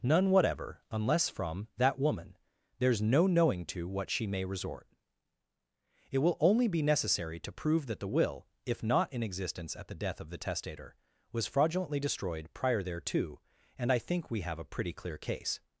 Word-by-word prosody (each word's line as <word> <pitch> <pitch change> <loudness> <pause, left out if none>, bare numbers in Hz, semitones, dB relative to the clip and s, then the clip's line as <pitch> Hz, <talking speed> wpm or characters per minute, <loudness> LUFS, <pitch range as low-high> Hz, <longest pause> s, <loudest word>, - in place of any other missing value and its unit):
"None 170 +9 +5
whatever, 190 -2 +3
unless 110 +9 +2
from 90 +7 -5
that 130 +2 +3
woman; 95 - -1 0.4
there's 125 -4 +3
no 140 - +5
knowing 165 - +4
to 85 +1 -5
what 95 0 -4
she 115 - 0
may 95 -2 -2
resort. 95 0 -6 1.2
It 135 - -1
will 165 +6 +3
only 215 +9 +6
be 170 -6 +1
necessary 110 - +2
to - - -8
prove 155 -1 +1
that 110 -5 -5
the - - -5
will, - - 0 0.2
if 120 - -2
not 120 +4 +2
in 120 - -3
existence 90 -5 -4
at - - -12
the - - -8
death - - -4
of - - -11
the - - -9
testator, - - -6 0.4
was 115 -1 -1
fraudulently 155 +1 +1
destroyed 85 - -3
prior 125 -5 +1
thereto, 90 -2 -3 0.4
and 125 0 +1
I 125 - +4
think 175 +4 -3
we 110 -3 -1
have 85 -2 -4
a 80 - -8
pretty 85 - -4
clear 85 -4 -8
case. - - -3
115 Hz, 180 wpm, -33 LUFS, 90-150 Hz, 1.2 s, only